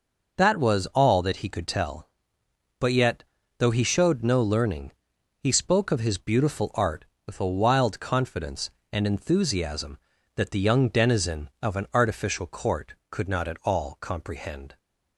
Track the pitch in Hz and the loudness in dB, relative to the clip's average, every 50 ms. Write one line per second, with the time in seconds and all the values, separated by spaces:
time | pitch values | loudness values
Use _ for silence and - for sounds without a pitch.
0 | _ _ _ _ _ _ _ - 185 208 214 175 135 113 104 98 95 - _ 131 | _ _ _ _ _ _ _ 4 4 4 4 4 2 2 2 2 0 0 _ 4
1 | 139 131 101 90 87 95 92 - - 98 - - 85 - - 101 85 73 69 78 | 6 6 6 4 2 0 -4 -4 -6 -8 -8 -8 -8 -4 -2 -2 -2 -4 -6 -14
2 | - _ _ _ _ _ _ _ _ _ _ _ _ _ _ _ 131 127 127 123 | -18 _ _ _ _ _ _ _ _ _ _ _ _ _ _ _ -2 2 4 4
3 | 120 120 120 _ - _ _ _ _ _ _ _ 123 120 113 120 117 - - - | 4 2 2 _ -16 _ _ _ _ _ _ _ 2 2 2 2 0 0 2 4
4 | 180 175 156 120 113 117 127 127 113 101 104 113 120 110 85 71 67 69 _ _ | 4 4 2 2 0 2 2 2 2 2 2 0 0 0 -2 -6 -10 -14 _ _
5 | _ _ _ _ _ _ _ _ - 139 - - - - 180 196 202 - 165 123 | _ _ _ _ _ _ _ _ -2 0 0 0 0 2 0 0 2 0 -2 -2
6 | 113 113 101 90 _ - 107 123 143 151 - - 107 - - 113 101 82 78 - | 0 -2 -2 -2 _ 0 2 2 2 0 0 -2 -6 -4 -2 -2 -2 -2 -2 -6
7 | - _ _ _ _ - 95 - 101 92 92 95 104 117 131 135 127 110 92 - | -14 _ _ _ _ -16 -8 -4 -4 -2 0 2 2 2 4 4 2 0 -2 -6
8 | - - 127 127 131 - _ 90 78 71 69 - - - _ _ _ _ - 104 | -6 -2 -2 -2 -2 -2 _ -8 -8 -8 -8 -10 -10 -12 _ _ _ _ -4 -2
9 | 104 104 101 101 - - 165 196 202 147 98 90 82 76 76 76 - 76 73 - | 0 0 0 -2 0 0 0 0 0 0 -2 -4 -4 -4 -6 -8 -10 -10 -14 -18
10 | _ _ _ _ _ _ _ - 101 - - 101 95 107 117 135 135 113 - 120 | _ _ _ _ _ _ _ -4 -4 -2 -2 0 2 4 4 4 4 4 4 2
11 | 113 120 123 107 87 87 80 76 78 - _ _ - 113 92 98 104 - - 120 | 4 4 2 2 0 -2 -4 -6 -10 -14 _ _ -6 -4 -4 -4 -8 -2 2 2
12 | 120 110 - - - 98 - - 90 - - - - 117 90 78 - - - _ | 2 2 0 -4 -6 -6 -4 -6 -8 -10 -10 -4 -2 -2 -2 -2 -6 -14 -20 _
13 | _ _ - - 101 87 95 87 85 82 82 - _ 104 98 85 73 69 - _ | _ _ -8 -6 -4 -2 -2 -4 -4 -6 -8 -4 _ -2 -2 -2 -2 -6 -12 _
14 | - - 95 85 - - 82 - - 85 76 69 69 69 - _ _ _ _ _ | -8 -6 -6 -6 -6 -10 -12 -10 -10 -10 -10 -10 -14 -18 -20 _ _ _ _ _
15 | _ _ _ | _ _ _